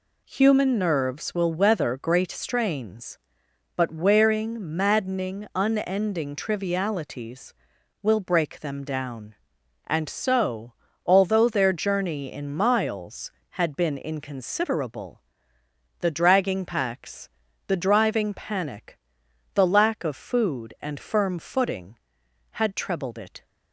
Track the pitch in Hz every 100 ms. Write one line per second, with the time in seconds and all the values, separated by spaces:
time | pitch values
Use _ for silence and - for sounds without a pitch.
0 | _ _ _ - 269 269 269 233 180 143
1 | 131 131 - 175 170 160 202 220 131 131
2 | - 175 185 - - 247 220 143 110 110
3 | - - _ _ _ _ _ - 139 160
4 | 185 214 220 214 220 226 170 165 202 214
5 | 190 190 185 196 202 - 208 220 - 196
6 | 214 180 143 143 - 208 190 180 202 196
7 | 147 - 113 127 - _ _ _ _ _
8 | 208 220 185 175 156 - 147 139 139 131
9 | 131 117 104 - _ _ _ _ - 160
10 | 156 - - 254 165 110 123 _ _ _
11 | - 190 180 220 233 214 190 175 202 202
12 | 190 151 135 139 143 147 220 240 143 101
13 | 90 - - _ _ - 170 139 170 143
14 | - 156 147 139 - - 349 180 123 117
15 | 92 - _ _ _ _ _ _ _ _
16 | 175 160 175 196 185 190 185 170 127 120
17 | - - - _ _ _ - 190 196 208
18 | 220 214 214 202 - 185 156 104 - -
19 | _ _ _ _ _ - 180 202 214 214
20 | 165 139 - 247 208 131 113 - 151 147
21 | - 214 196 180 - 269 226 107 90 113
22 | _ _ _ _ _ - - - - 165
23 | 131 113 92 - _ _ _